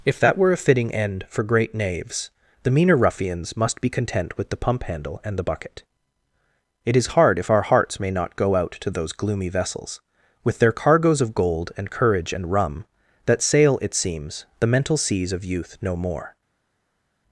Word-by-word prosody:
If - - 0
that - - +5
were 190 -1 +5
a 180 - +2
fitting 125 -7 +2
end 100 -3 -3
for 120 - -3
great 115 0 +1
knaves, 95 -6 -4 0.3
the 125 - +1
meaner 165 +5 +6
ruffians 90 -7 -1
must 115 +1 -1
be 125 - 0
content 125 -3 -4
with - - -6
the - - -5
pump 125 0 -2
handle 75 -6 -9
and 105 -3 -7
the 95 - -2
bucket. - - -7 1.0
It 120 +2 +1
is 125 +5 +2
hard 160 - +7
if 90 +5 -3
our 105 -1 +6
hearts 100 - +2
may 95 - -3
not 90 -2 -4
go 100 -1 +1
out 90 -2 0
to - - -4
those 80 -1 -5
gloomy 100 -3 -4
vessels, - - -5 0.4
with - - -1
their 115 -1 +5
cargoes 155 +3 +4
of 110 -4 -1
gold 85 -1 -1
and 95 0 -8
courage 100 -9 +1
and 95 -2 -7
rum, 95 -7 -1 0.4
that 120 - +3
sail, 150 -3 +6
it 105 - -5
seems, 80 -5 -3
the 115 - +2
mental 135 +6 +2
seas 100 -11 -1
of 95 +1 -5
youth 90 -2 -7
no 95 -2 -3
more. 90 -2 -7
105 Hz, 195 wpm, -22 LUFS, 90-125 Hz, 1.0 s, hard